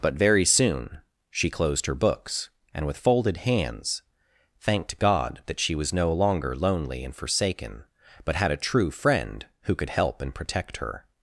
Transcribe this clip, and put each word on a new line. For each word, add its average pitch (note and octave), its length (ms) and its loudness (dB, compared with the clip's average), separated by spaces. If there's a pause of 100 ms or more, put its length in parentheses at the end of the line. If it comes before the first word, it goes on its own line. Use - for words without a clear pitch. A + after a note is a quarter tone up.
But D2+ 140 0
very G2+ 300 6
soon E2 540 2 (300)
she - 200 -2
closed D2+ 360 0
her D2 100 -2
books - 540 -2 (240)
and - 120 -4
with D2 120 -4
folded A2 440 2
hands D2+ 640 -2 (600)
thanked - 380 -2
God D#2+ 460 2
that - 140 -6
she - 160 -2
was D2+ 180 -2
no F2 180 2
longer E2 440 0
lonely D2 480 -2
and C2 120 -10
forsaken, C2+ 680 -4 (420)
but D#2+ 100 0
had E2+ 160 2
a C#2+ 60 2
true F#2 340 2
friend B1 540 -2 (180)
who F#2 120 0
could - 140 -4
help - 320 0
and C2+ 140 -4
protect - 420 -6
her. - 280 -8 (180)